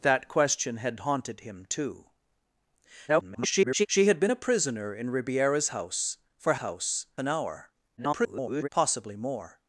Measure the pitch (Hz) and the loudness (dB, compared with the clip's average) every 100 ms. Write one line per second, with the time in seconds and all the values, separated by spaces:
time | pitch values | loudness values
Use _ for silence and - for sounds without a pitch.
0 | 160 131 - 160 143 - 131 113 123 113 | 4 4 2 2 4 2 -2 -2 -4 -4
1 | 139 139 120 107 117 95 95 - 139 87 | -2 -2 -2 -10 -12 -14 -8 -4 -4 -6
2 | - _ _ _ _ _ _ _ _ - | -18 _ _ _ _ _ _ _ _ -20
3 | - 156 90 98 233 - 190 196 208 196 | 2 2 2 -4 0 2 2 2 2 6
4 | 202 165 196 247 - 233 143 110 104 104 | 4 4 2 0 0 0 0 -2 -6 -6
5 | 123 127 127 131 139 147 147 123 - - | -2 -2 0 2 2 2 0 -4 -6 -4
6 | - - _ _ - 127 110 87 - - | -6 -6 _ _ 0 0 -2 -6 -6 -6
7 | - - 135 156 110 78 - _ _ - | -8 -6 -2 -2 -4 -8 -16 _ _ -6
8 | 143 147 240 - 120 139 143 175 147 123 | -4 0 -2 -2 -4 -4 -2 0 0 0
9 | 104 104 123 123 85 - | -6 -8 -6 -6 -10 -18